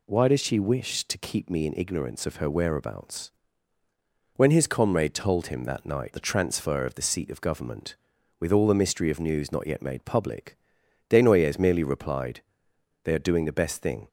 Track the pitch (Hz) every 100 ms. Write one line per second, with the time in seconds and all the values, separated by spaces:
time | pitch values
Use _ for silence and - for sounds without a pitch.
0 | - 104 131 139 - 107 98 127 - -
1 | - - - 107 - 85 78 - 87 87
2 | 64 53 - - 76 78 85 73 55 50
3 | - - - _ _ _ _ _ _ _
4 | _ _ _ - 139 165 151 - 107 85
5 | 78 - 101 90 80 64 62 67 - 69
6 | 57 - - 104 82 - - 71 64 -
7 | - - - - 87 76 60 53 - -
8 | _ _ _ _ 85 104 107 101 95 -
9 | 82 78 80 76 73 73 78 73 69 64
10 | - 117 - 52 - _ _ _ _ _
11 | _ 117 123 95 78 - 92 87 73 69
12 | - 67 64 58 _ _ _ _ _ _
13 | - 80 90 85 78 73 80 - 80 55
14 | 50